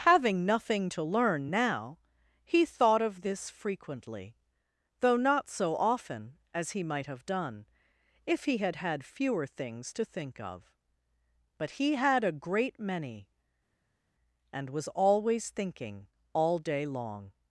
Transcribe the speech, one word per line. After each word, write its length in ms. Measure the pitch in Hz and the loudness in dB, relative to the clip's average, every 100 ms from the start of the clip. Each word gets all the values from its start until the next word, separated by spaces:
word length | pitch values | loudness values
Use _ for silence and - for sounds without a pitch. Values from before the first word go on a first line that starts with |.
Having 420 | 349 349 240 190 180 | 8 6 6 2 2
nothing 420 | 220 - 208 185 | 2 2 -2 0
to 160 | - | -2
learn 480 | 156 214 240 156 139 | 0 2 2 2 0
now, 480 | 190 240 127 113 156 _ _ _ _ | 0 0 0 -6 -14 _ _ _ _
he 200 | _ 339 | _ 2
thought 380 | 330 - 233 220 | 2 4 6 6
of 200 | 220 185 | 2 -2
this 280 | 196 196 - | -6 -6 -8
frequently; 880 | - 214 - - 131 117 110 95 - _ _ _ _ _ _ | -8 -6 -6 -8 -10 -8 -10 -10 -16 _ _ _ _ _ _
though 160 | 247 240 | 2 4
not 320 | 262 285 - | 2 2 -2
so 260 | - 175 160 | -2 -2 2
often 640 | 208 240 - 120 110 143 _ | 2 0 -4 -10 -10 -18 _
as 160 | 170 170 | -6 -4
he 140 | 208 | -4
might 240 | 165 143 139 | -4 -4 -6
have 180 | 127 - | -10 -4
done, 400 | 190 156 104 107 _ _ _ _ _ | -4 -4 -8 -16 _ _ _ _ _
if 200 | - 330 | -2 0
he 140 | - 240 | 0 0
had 180 | 196 160 | 0 -2
had 280 | 175 151 | -4 -4
fewer 400 | - - 269 202 139 | -6 -4 -2 0 -4
things 440 | - 127 117 123 | -6 -8 -8 -10
to 100 | - | -6
think 360 | 220 185 139 - | -6 -6 -10 -8
of. 360 | 101 90 - _ _ _ _ _ _ _ _ _ | -10 -10 -16 _ _ _ _ _ _ _ _ _
But 140 | 156 | -8
he 240 | - 277 285 | -2 -2 2
had 280 | 277 262 | 2 4
a 60 | 208 | 2
great 480 | 151 170 202 262 - | -2 -2 0 0 -4
many; 500 | 202 180 139 110 104 _ _ _ _ _ _ _ _ _ _ _ _ | -4 -4 -6 -10 -16 _ _ _ _ _ _ _ _ _ _ _ _
and 160 | 139 139 | -8 -6
was 220 | 147 - | -6 -6
always 600 | - 196 208 214 226 - | 2 4 4 2 -2 -4
thinking, 560 | - 190 - 110 101 101 _ _ | -6 -6 -6 -10 -10 -18 _ _
all 240 | 160 160 175 | 0 2 2
day 280 | 156 143 147 | 0 -2 -2
long. 460 | 131 117 104 98 _ _ | -4 -6 -8 -12 _ _